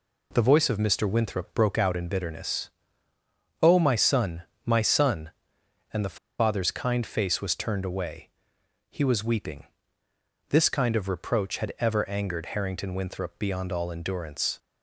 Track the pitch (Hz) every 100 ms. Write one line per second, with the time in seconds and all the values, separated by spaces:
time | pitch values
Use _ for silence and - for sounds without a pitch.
0 | _ _ _ - 113 151 - 101 107 -
1 | 101 113 113 - - - 107 113 98 90
2 | 87 95 85 80 - - - _ _ _
3 | _ _ _ _ _ _ 160 180 156 117
4 | - 131 98 85 - _ - 113 110 -
5 | 143 87 78 _ _ _ _ _ _ 107
6 | 98 - _ - 110 101 90 - 127 123
7 | 117 - 98 - 95 - - 101 92 92
8 | 85 78 - _ _ _ _ _ _ -
9 | 139 110 113 113 - 71 - _ _ _
10 | _ _ _ _ _ 156 - - 120 110
11 | 95 90 - 113 95 - 104 - 117 107
12 | 98 101 98 85 82 107 98 92 98 92
13 | 92 - 87 _ 101 92 92 87 87 85
14 | 85 92 80 71 - - _ _